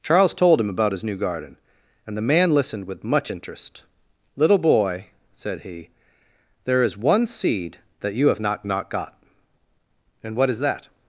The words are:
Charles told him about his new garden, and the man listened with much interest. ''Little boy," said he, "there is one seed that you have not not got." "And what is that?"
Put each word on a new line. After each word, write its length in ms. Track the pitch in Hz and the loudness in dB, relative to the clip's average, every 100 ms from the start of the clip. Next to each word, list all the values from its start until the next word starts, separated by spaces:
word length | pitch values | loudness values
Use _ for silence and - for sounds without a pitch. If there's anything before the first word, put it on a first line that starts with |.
Charles 300 | - 175 190 | 4 4 4
told 260 | - 180 151 | 4 4 4
him 100 | 104 | 2
about 220 | 95 107 | 0 0
his 120 | 95 | 0
new 120 | 107 | -4
garden, 420 | 98 98 85 73 - _ _ _ _ - | -4 -4 -4 -8 -18 _ _ _ _ -10
and 100 | 107 | -4
the 40 | |
man 320 | 113 160 180 | 0 2 2
listened 320 | 147 131 107 | 2 0 -8
with 180 | 92 92 | -10 -10
much 280 | 107 143 - | -2 -2 -2
interest. 540 | 92 - 82 - - _ _ _ _ _ - | -10 -10 -14 -16 -20 _ _ _ _ _ -2
''Little 240 | 160 196 | 2 4
boy," 500 | 160 120 98 90 101 _ _ | 4 4 2 -4 -12 _ _
said 300 | - 107 90 | -10 -8 -8
he, 280 | 98 85 82 _ _ _ _ _ _ _ | -10 -12 -14 _ _ _ _ _ _ _
"there 220 | - 127 | -2 0
is 120 | 117 101 | 0 0
one 300 | 120 208 233 | 2 2 0
seed 520 | - 175 104 85 - _ _ | -2 -2 -2 -6 -12 _ _
that 160 | 104 | -6
you 140 | 107 143 | 2 2
have 100 | 104 | 2
not 240 | 107 104 | -2 -4
not 260 | 101 98 - | -4 -4 -2
got." 320 | 98 80 _ _ _ _ _ _ _ _ _ _ _ | -6 -6 _ _ _ _ _ _ _ _ _ _ _
"And 120 | 113 | -8
what 140 | 110 131 | 0 0
is 120 | 113 | 0
that?" 280 | 139 107 - _ | -2 -4 -12 _